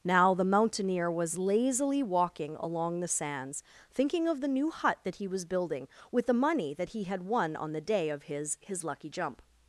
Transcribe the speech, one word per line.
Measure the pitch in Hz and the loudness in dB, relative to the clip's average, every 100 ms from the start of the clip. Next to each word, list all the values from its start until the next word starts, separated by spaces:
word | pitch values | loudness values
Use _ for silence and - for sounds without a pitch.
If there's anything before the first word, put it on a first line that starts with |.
Now | 175 185 185 | 4 6 6
the | 185 | 6
mountaineer | 190 196 226 - 190 180 170 | 4 6 4 2 -2 0 0
was | 170 170 175 | 0 -2 0
lazily | 190 208 262 254 277 277 | 2 4 2 2 0 0
walking | 240 180 175 - 147 | 2 2 0 -2 -8
along | 156 165 165 170 175 | -6 -4 -2 -2 -2
the | 175 | -2
sands, | - 147 143 135 147 _ - - | -2 -2 -4 -6 -10 _ -20 -8
thinking | - 277 349 330 | -2 0 2 0
of | 285 | 0
the | 285 | 0
new | 269 302 | 0 -2
hut | - 294 - | 0 -2 0
that | 185 - | -6 -6
he | 196 | -6
was | 185 | -6
building | 170 185 175 143 135 - - | -2 -2 -2 -4 -8 -18 -2
with | 247 | 0
the | 247 | 2
money | 240 285 330 147 | 2 4 2 -2
that | 147 180 | -4 -6
he | 220 | -4
had | 180 196 185 | -6 -6 -2
won | 233 165 | 0 0
on | 156 156 | -2 -4
the | 156 | -6
day | 151 214 156 | 0 0 0
of | 147 | -4
his | - 143 147 - | -6 -6 -4 -6
his | - 185 | -6 -6
lucky | 160 139 156 | -6 -8 -10
jump. | 185 160 - _ _ | -6 -6 -8 _ _